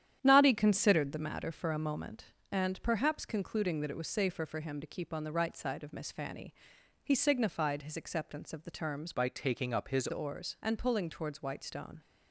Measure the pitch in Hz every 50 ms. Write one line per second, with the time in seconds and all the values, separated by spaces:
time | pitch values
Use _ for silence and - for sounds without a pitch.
0 | _ _ _ _ - 262 269 277 285 285 233 - - 208 196 - - 214 190 160
1 | 143 139 147 151 156 147 - 160 156 160 165 - - 165 156 151 156 151 151 160
2 | 160 - - - - - _ _ _ _ 196 190 185 185 190 - - - 226 196
3 | 240 302 311 - - - - 208 185 - - 214 208 185 160 151 147 147 127 -
4 | 160 - - 214 196 185 - - 160 - - 156 151 165 147 147 147 - - -
5 | 170 _ 160 156 151 156 151 170 170 165 - - - - 139 160 - 151 - -
6 | 151 - - - 147 - - - 110 - _ - - - - - _ _ _ _
7 | _ - 285 - - 294 285 247 240 190 - - 156 147 143 143 139 151 - 170
8 | - - - 170 151 _ - 143 135 - - 151 - 165 - - 170 156 143 143
9 | 156 170 - - 127 127 _ - - 139 123 - 131 123 120 104 - - 131 135
10 | 127 120 - - 151 143 151 - 165 - - _ - 220 226 220 - 254 240 214
11 | 180 165 - - 165 151 147 - - 135 139 - - - - 147 143 - - 156
12 | _ _ _ _ _ _